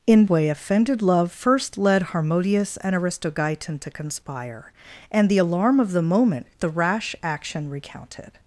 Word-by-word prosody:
In 220 -2 +8
way 160 -3 +3
offended 210 - 0
love 175 -2 +3
first 265 +1 0
led 195 -1 +3
Harmodius 180 +4 -1
and 190 -1 -1
Aristogiton 160 -3 -3
to 150 - -11
conspire, 135 -6 -10 0.4
and 210 -1 +3
the 200 - +2
alarm 190 +9 +3
of 220 -7 -1
the 175 -1 0
moment 200 +7 +1
the 175 - -2
rash 170 +6 -1
action 150 -1 -6
recounted. 140 0 -14
175 Hz, 150 wpm, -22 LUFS, 155-205 Hz, 0.4 s, In